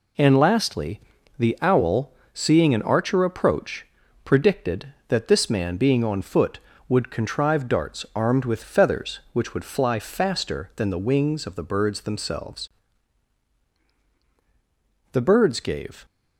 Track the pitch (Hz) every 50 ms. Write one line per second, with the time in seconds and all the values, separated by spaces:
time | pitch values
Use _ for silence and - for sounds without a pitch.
0 | _ _ _ - 147 139 135 135 147 175 226 220 - - - - 73 80 104 -
1 | - _ _ _ _ _ _ - 120 117 117 - 156 180 196 151 110 82 90 120
2 | 143 - _ _ _ _ _ - - - 151 165 170 151 123 107 - - 120 170
3 | - - - 185 185 180 180 - - 175 - - - - - - - _ _ _
4 | _ _ _ _ _ - 143 135 147 202 185 - _ - 85 113 - 139 - _
5 | _ _ 123 117 - - 202 208 - - 113 95 87 87 87 90 127 139 131 120
6 | 117 110 101 98 92 - - 175 120 - - - _ _ _ _ _ _ 127 127
7 | 117 - - - 110 - - - 147 151 156 151 131 120 123 90 73 - - -
8 | - _ _ 107 110 117 127 135 123 120 113 - - - - 202 196 135 87 -
9 | - - - - _ _ _ 120 113 - - - - - - - 131 120 117 107
10 | - - - - 185 196 180 - - - 76 69 82 - _ - 110 101 92 87
11 | 98 120 135 143 143 151 156 151 - 98 92 - 80 - 98 98 104 107 101 -
12 | - 104 107 104 - - 76 73 - - - - - - _ _ _ _ _ _
13 | _ _ _ _ _ _ _ _ _ _ _ _ _ _ _ _ _ _ _ _
14 | _ _ _ _ _ _ _ _ _ _ _ _ _ _ _ _ _ _ _ _
15 | _ _ - 131 120 180 202 247 226 160 120 - - 95 76 71 - - - -
16 | - _ _ _ _ _ _